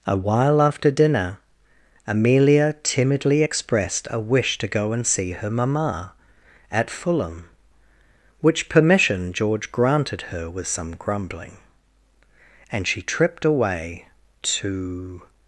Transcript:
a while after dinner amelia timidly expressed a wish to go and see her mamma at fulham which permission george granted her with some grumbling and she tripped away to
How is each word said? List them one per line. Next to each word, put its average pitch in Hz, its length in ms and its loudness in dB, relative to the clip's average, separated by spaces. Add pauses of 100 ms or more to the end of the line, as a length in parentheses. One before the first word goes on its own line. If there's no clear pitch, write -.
a 98 100 2
while 123 460 4
after 147 260 2
dinner 135 480 2 (680)
amelia 135 760 4
timidly 139 640 0
expressed - 720 -2
a 117 80 -4
wish 117 400 0
to 110 100 -6
go 107 240 -2
and 117 120 -4
see 92 260 -2
her 104 200 -6
mamma 120 640 -2 (580)
at 110 180 0
fulham 85 600 -4 (920)
which 156 300 0
permission 156 640 4
george 107 400 -2
granted 127 580 0
her 82 180 -8
with 87 200 -8
some 82 260 -8
grumbling 87 640 -8 (1120)
and 98 160 -4
she - 140 -4
tripped - 420 -2
away 95 640 -2 (380)
to 92 800 -6 (240)